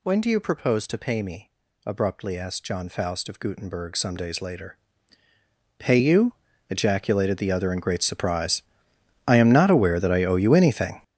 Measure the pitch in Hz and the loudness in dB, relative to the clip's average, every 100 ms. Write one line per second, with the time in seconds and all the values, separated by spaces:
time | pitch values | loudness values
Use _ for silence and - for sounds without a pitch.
0 | 190 202 226 220 - 160 143 110 - 113 | 0 0 0 -2 -2 -2 0 0 -2 -8
1 | - 113 98 85 _ _ _ _ - 101 | -4 -4 -4 -10 _ _ _ _ -10 -2
2 | 104 - 104 90 92 - - 95 90 - | -4 -2 -8 -6 -8 -10 -8 -8 -6 -6
3 | 90 90 - 98 107 92 98 87 85 - | -6 -6 -10 -8 -8 -8 -10 -8 -8 -8
4 | 101 87 85 82 92 87 87 - _ _ | -6 -6 -8 -8 -10 -10 -14 -18 _ _
5 | _ _ _ _ _ _ _ _ - 127 | _ _ _ _ _ _ _ _ 2 4
6 | 139 180 240 _ _ _ _ 95 107 98 | 6 4 2 _ _ _ _ -2 0 0
7 | - 98 98 95 98 92 92 90 95 90 | 0 0 0 -2 -2 -2 -2 -2 -2 -4
8 | - - 92 85 82 - _ _ _ _ | -4 -4 -2 -2 -4 -6 _ _ _ _
9 | _ _ - 120 117 131 190 160 92 85 | _ _ 2 6 6 6 6 4 4 2
10 | 92 90 92 92 104 165 175 - 92 - | 0 2 2 2 4 6 4 2 -6 -8
11 | _ | _